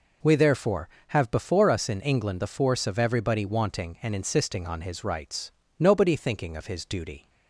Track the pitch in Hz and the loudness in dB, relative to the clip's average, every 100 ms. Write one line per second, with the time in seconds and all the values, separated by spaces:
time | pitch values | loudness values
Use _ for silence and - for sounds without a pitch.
0 | _ _ 151 151 151 131 117 90 76 _ | _ _ 2 6 6 4 -2 -4 -8 _
1 | _ 151 131 117 - 180 208 98 - 98 | _ 0 2 -2 2 4 4 4 0 -4
2 | 143 135 101 90 101 - 135 123 - 98 | 0 0 0 -4 -6 0 0 0 -2 0
3 | 117 120 110 110 98 110 107 - 85 82 | 0 0 0 -2 0 -2 -2 -4 -8 -8
4 | 117 101 95 156 - 98 87 82 90 87 | -6 -4 0 -2 -2 -6 -6 -8 -8 -6
5 | 104 85 71 - - _ _ _ 170 202 | -6 -6 -8 -12 -12 _ _ _ 4 6
6 | 185 151 - 104 87 80 - 87 - 95 | 4 2 -2 -6 -6 -8 -8 -10 -6 -6
7 | 80 69 _ _ | -6 -14 _ _